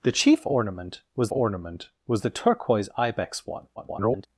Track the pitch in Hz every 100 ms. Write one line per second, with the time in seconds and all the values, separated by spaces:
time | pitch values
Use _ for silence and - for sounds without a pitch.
0 | - - 285 311 - 135 104 90 90 -
1 | _ - 117 135 113 92 85 85 - _
2 | - 113 117 - 233 226 - 110 101 -
3 | 120 107 90 - - 80 - - - 101
4 | 107 131 -